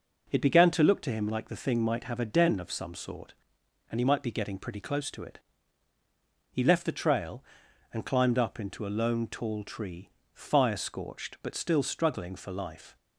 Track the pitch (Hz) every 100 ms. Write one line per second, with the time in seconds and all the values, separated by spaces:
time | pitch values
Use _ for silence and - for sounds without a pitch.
0 | _ _ _ 131 139 165 175 170 160 202
1 | - 110 107 110 - 110 - 117 113 113
2 | - 117 113 165 170 98 87 - 85 82
3 | - 85 - _ _ _ _ _ _ 117
4 | 123 143 123 113 104 98 - 101 - 143
5 | - - - - _ _ _ _ _ _
6 | _ _ _ _ _ - 127 170 - 147
7 | 160 123 82 117 _ - _ _ _ 113
8 | - 131 127 120 113 - 101 - 101 107
9 | 117 117 113 - 113 107 104 - 101 85
10 | - _ _ - - 147 123 101 - -
11 | 90 - - - - - - 160 135 -
12 | 160 131 90 92 - 95 87 80 - _
13 | _